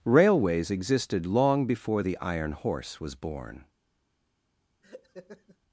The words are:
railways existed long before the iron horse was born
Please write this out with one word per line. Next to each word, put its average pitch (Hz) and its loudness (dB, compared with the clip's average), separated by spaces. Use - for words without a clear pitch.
railways 120 4
existed 95 -2
long 135 2
before 110 -2
the 92 -2
iron 80 -4
horse 78 -8
was 71 -10
born 65 -12